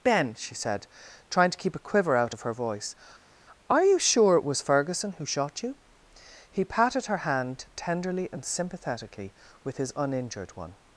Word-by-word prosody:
"Ben," 200 - +3
she - - -9
said, 105 -4 -4 0.4
trying 180 0 +5
to - - -4
keep 190 - -4
a - - -7
quiver 200 -10 +2
out 120 -1 +2
of 115 - -11
her 115 - -3
voice, 110 -3 -5 0.8
"are 325 - +6
you 390 -1 +7
sure 215 - +7
it - - +3
was 140 -2 -1
Ferguson 165 +8 +1
who 160 -5 -11
shot 140 - -2
you?" 250 +4 -6 0.7
He 190 - -1
patted 240 +5 +2
her 200 -2 -1
hand 130 -5 -3
tenderly 180 +1 -3
and 130 - -10
sympathetically 125 - -6 0.3
with 135 -1 -8
his 135 -2 -4
uninjured 125 -9 -5
one. 90 +4 -13
145 Hz, 175 wpm, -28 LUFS, 125-190 Hz, 0.8 s, you